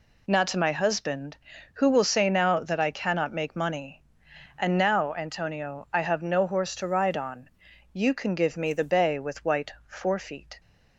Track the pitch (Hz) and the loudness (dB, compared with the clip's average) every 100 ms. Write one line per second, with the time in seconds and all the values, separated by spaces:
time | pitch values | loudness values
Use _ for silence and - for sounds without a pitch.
0 | _ _ - 196 185 185 160 151 202 208 | _ _ 0 2 2 2 0 2 0 0
1 | - 139 143 - - - - - 277 262 | -4 -6 -8 -14 -20 -20 -20 2 4 6
2 | 202 220 196 190 185 170 165 160 156 - | 4 2 2 4 4 2 0 0 0 0
3 | 180 175 147 160 151 170 165 151 139 - | -2 0 -2 -2 -6 -2 -4 -4 -10 -20
4 | _ _ _ - - - 180 180 196 214 | _ _ _ -20 -20 -4 0 4 4 4
5 | 147 170 156 - 160 151 147 143 - 175 | 0 -4 -8 -6 -6 -6 -8 -10 -4 -2
6 | 165 165 170 180 190 190 185 - 185 185 | 0 -2 2 2 2 0 -2 -6 -2 0
7 | 190 170 135 127 - _ - - _ 185 | 0 -2 -6 -10 -18 _ -20 -20 _ -2
8 | 233 269 208 175 165 170 160 156 151 180 | 0 0 -2 2 0 0 -2 -2 2 2
9 | 170 143 143 - 165 147 147 - _ - | 2 0 -6 -4 -2 -2 -4 -16 _ -6
10 | 185 190 - 143 - - _ _ _ | -2 -2 -6 -16 -16 -20 _ _ _